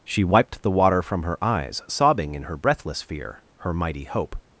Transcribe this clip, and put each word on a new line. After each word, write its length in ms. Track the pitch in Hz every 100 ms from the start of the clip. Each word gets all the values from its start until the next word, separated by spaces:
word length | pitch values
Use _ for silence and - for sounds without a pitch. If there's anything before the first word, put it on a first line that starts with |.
She 200 | - -
wiped 400 | 90 104 - -
the 80 | 104
water 300 | 95 95 92
from 220 | - 95
her 140 | 82 82
eyes, 380 | 113 101 65 - -
sobbing 480 | - 143 147 76
in 80 | 73
her 140 | 73 76
breathless 440 | 127 147 80 73
fear 400 | - 76 53 - _ _
her 160 | 92
mighty 320 | 85 85 71
hope. 300 | 71 113 78 - _ _